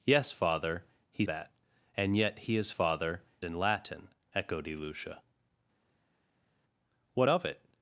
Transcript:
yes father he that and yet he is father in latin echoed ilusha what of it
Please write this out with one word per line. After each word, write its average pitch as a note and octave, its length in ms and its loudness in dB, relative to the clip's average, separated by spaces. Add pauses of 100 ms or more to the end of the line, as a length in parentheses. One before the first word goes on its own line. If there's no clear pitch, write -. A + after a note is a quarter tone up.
yes C#3 260 4
father E2 540 0 (260)
he A2 140 0
that D#2+ 260 -6 (440)
and G2+ 200 2
yet G#2+ 240 2
he A2+ 160 -2
is G#2+ 140 0
father E2 540 -2 (200)
in E2+ 100 -6
latin F#2+ 540 -2 (260)
echoed E2 320 -2
ilusha D#2 560 -8 (1900)
what B2+ 160 4
of F3 180 2
it - 160 -6 (200)